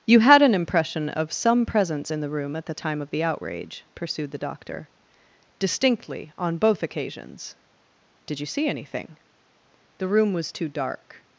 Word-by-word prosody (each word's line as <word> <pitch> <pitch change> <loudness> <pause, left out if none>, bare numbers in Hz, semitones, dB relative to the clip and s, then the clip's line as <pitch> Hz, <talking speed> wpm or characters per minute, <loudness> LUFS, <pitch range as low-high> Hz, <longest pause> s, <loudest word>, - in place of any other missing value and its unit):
"You 230 0 +9
had 285 +5 +10
an 265 -7 +7
impression 165 -3 0
of 160 +1 -3
some 235 +5 +3
presence 170 -10 -1
in 155 -1 -3
the 145 - -4
room 145 0 -4
at 160 - -8
the 160 - -6
time 155 -1 -4
of 145 - -10
the 155 - -2
outrage?" 165 -2 -5
pursued 155 -4 -6
the 145 - -7
doctor. - - -9 0.7
"Distinctly; 195 -3 0
on 170 -2 -2
both 215 +1 +3
occasions." 65 +1 -8 0.7
"Did 150 -2 -6
you 145 - -5
see 285 - -2
anything?" - - -6 0.8
"The 185 - -3
room 210 +1 +3
was 170 -3 -3
too 165 -3 -5
dark." - - -7
165 Hz, 170 wpm, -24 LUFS, 150-215 Hz, 0.8 s, had